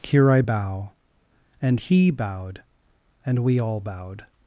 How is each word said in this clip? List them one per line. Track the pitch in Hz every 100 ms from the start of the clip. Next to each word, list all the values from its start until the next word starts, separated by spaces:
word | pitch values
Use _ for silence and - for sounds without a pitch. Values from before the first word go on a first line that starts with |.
Here | - 143 135
I | 131
bow, | 117 107 98 95 98 _ _ _ _ _ _ _
and | 131 123
he | - 185 185
bowed, | 127 104 95 92 95 _ _ _ _ _ _ 135
and | 123
we | 123 123
all | 113 107
bowed. | 101 92 92 98 - _